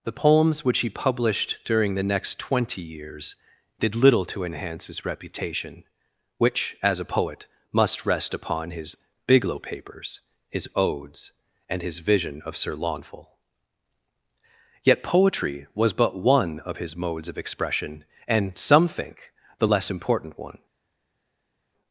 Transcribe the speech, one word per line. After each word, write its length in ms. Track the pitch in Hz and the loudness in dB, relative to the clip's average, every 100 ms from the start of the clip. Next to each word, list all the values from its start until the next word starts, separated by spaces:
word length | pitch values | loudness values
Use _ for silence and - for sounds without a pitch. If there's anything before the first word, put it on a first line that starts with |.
The 80 | - | -8
poems 540 | - 151 156 160 151 | 2 4 6 4 2
which 140 | 127 117 | 0 0
he 100 | 117 | -2
published 680 | - 131 123 117 104 - - | -2 -2 2 0 0 -4 -6
during 300 | - 110 104 | -2 0 2
the 100 | 98 | 0
next 360 | 98 98 - - | 0 0 -2 -8
twenty 420 | - 127 117 - | -2 0 0 -6
years 540 | 82 78 76 76 - - _ _ _ _ | -10 -12 -12 -8 -10 -10 _ _ _ _
did 160 | 110 | -2
little 300 | 113 135 113 | 6 6 6
to 180 | 90 101 | 0 -4
enhance 440 | 87 82 87 82 - | -6 -6 -8 -6 -6
his 180 | 85 | -6
reputation, 800 | 92 80 87 - 87 80 78 73 _ _ _ _ _ _ | -6 -8 -10 -8 -6 -6 -8 -14 _ _ _ _ _ _
which, 360 | 120 - - - | 2 2 -6 0
as 180 | 101 90 | 0 0
a 60 | |
poet, 400 | 90 - 85 76 - _ _ | -2 0 -2 -6 -18 _ _
must 340 | 110 110 - | 2 2 2
rest 280 | 104 85 - | 0 0 -2
upon 380 | 90 - 80 82 | -6 -4 -4 -4
his 260 | 85 76 - _ _ - | -6 -8 -10 _ _ 4
"Biglow 320 | 131 101 73 | 4 4 -6
Papers," 640 | - 71 - - - - _ _ _ | -8 -12 -12 -14 -12 -12 _ _ _
his 180 | 98 - | -6 -4
odes, 580 | - 95 73 71 - - _ _ _ - | 0 0 -2 -10 -12 -14 _ _ _ -8
and 140 | 90 | -6
his 160 | 90 80 | -4 -4
"Vision 420 | 85 104 85 73 | 2 2 2 -8
of 120 | 80 - | -6 -4
Sir 160 | - | -4
Launfal." 640 | 78 82 78 85 76 76 _ _ _ _ _ _ _ _ _ _ _ _ _ _ _ | -2 -4 -4 -10 -18 -20 _ _ _ _ _ _ _ _ _ _ _ _ _ _ _
Yet 200 | - 123 | 2 4
poetry 640 | - 180 196 - 78 71 71 | 4 4 4 2 -4 -6 -10
was 180 | 104 110 | 0 0
but 240 | 101 117 90 | 4 0 2
one 440 | 104 135 90 76 | 4 4 2 -4
of 160 | 90 87 | -8 -6
his 180 | 87 | -6
modes 340 | 82 87 82 80 | -4 -4 -4 -6
of 80 | 85 | -6
expression, 680 | - - 80 - 78 76 _ _ - | -6 -4 -4 -4 -6 -12 _ _ 0
and, 300 | 110 98 - | 0 0 0
some 300 | - 151 170 | 6 6 6
think, 440 | - 76 - - _ _ _ | -2 -10 -12 -20 _ _ _
the 80 | 107 | 2
less 240 | 101 - | 2 2
important 500 | 92 - 120 80 - | -2 0 -2 -2 -12
one. 200 | 73 - _ _ _ _ _ _ _ _ _ _ _ _ _ | -14 -14 _ _ _ _ _ _ _ _ _ _ _ _ _